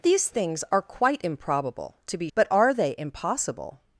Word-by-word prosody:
These 380 +2 +5
things 170 -9 -2
are 195 0 +4
quite 255 +7 0
improbable, 140 -5 -4
to 195 - -5
be; 170 -2 -5
but 215 - +4
are 220 +7 +6
they 220 -6 0
impossible? 150 -2 -5
195 Hz, 165 wpm, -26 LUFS, 155-250 Hz, -, are